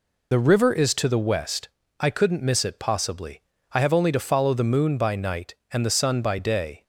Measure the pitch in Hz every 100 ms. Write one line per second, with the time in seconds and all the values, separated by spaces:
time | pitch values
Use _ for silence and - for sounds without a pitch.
0 | _ _ _ 123 123 202 254 190 139 -
1 | 139 120 110 92 71 - - _ _ _
2 | 151 - 202 170 131 123 101 - - 104
3 | - 90 80 71 _ _ _ 127 139 165
4 | 175 131 - 139 139 127 117 131 156 139
5 | 113 101 98 87 87 - _ 123 113 -
6 | 135 127 113 98 98 107 78 73